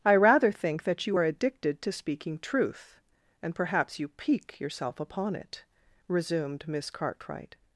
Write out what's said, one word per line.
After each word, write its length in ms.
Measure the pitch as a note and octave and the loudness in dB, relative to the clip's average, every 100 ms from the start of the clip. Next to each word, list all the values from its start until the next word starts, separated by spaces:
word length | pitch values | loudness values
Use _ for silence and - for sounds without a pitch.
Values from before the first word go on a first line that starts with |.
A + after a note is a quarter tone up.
"I 120 | G#3 | 6
rather 360 | G3+ G#3 C#4+ A3+ | 8 8 8 4
think 320 | G#3 E3+ D#3 | 2 -4 -2
that 240 | - F3 - | -2 -2 0
you 100 | |
are 100 | F#3 | 2
addicted 560 | D#3+ D#3+ B3+ _ D3+ D3 | 2 0 -2 _ -4 -2
to 100 | G#3 | -6
speaking 460 | - - C#3+ E3 D#3 | -6 -6 -6 -6 -8
truth 580 | - C4+ D3 - - _ _ _ _ _ | -2 0 0 -4 -20 _ _ _ _ _
and 120 | E3 | -8
perhaps 440 | E3+ F3 F#3 C#3 - | -4 0 0 0 -4
you 100 | D3 | -10
pique 500 | - - C4+ - - | -6 0 0 -2 -10
yourself 380 | C#3+ - C3 - | -10 -6 -8 -6
upon 340 | D3+ - G3+ | -10 -6 -4
it," 300 | F3+ - - _ _ _ _ - | -6 -8 -18 _ _ _ _ -2
resumed 580 | F3+ E3 E3 C#3+ C#3+ D#3 | -2 0 -4 -4 -8 -6
Miss 240 | D3+ - | -6 -6
Cartwright. 680 | - D3+ - - - - - _ | -6 -6 -6 -12 -12 -14 -20 _